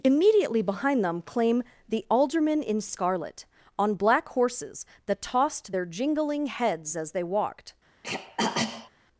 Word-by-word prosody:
Immediately 285 Hz, -, +5 dB
behind 225 Hz, +3 st, +1 dB
them 170 Hz, 0 st, -2 dB
claim 235 Hz, +5 st, +1 dB, 0.2 s
the 220 Hz, -2 st, -3 dB
aldermen 305 Hz, +6 st, +3 dB
in 215 Hz, -3 st, -1 dB
scarlet, 185 Hz, -4 st, +1 dB, 0.3 s
on 205 Hz, +1 st, +2 dB
black 230 Hz, -, +3 dB
horses 245 Hz, -1 st, -1 dB, 0.2 s
that 200 Hz, -1 st, -2 dB
tossed 265 Hz, -5 st, 0 dB
their 185 Hz, -2 st, -2 dB
jingling 295 Hz, -, -1 dB
heads 170 Hz, -, -2 dB
as 160 Hz, -2 st, -4 dB
they 185 Hz, 0 st, -3 dB
walked. 200 Hz, +4 st, -4 dB
230 Hz, 125 wpm, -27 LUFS, 195-280 Hz, 0.3 s, Immediately